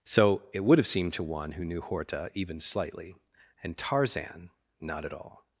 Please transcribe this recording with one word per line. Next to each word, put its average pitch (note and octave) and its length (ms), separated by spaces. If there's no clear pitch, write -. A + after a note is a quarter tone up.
So G2+ 400
it G2 100
would C#3 140
have C3+ 100
seemed F2 260
to F#2 100
one D2+ 300
who F2 120
knew E2+ 160
Horta D#2 520
even F2 260
slightly E2+ 560
and E2+ 140
Tarzan A2+ 720
not D#2 260
at - 80
all. - 320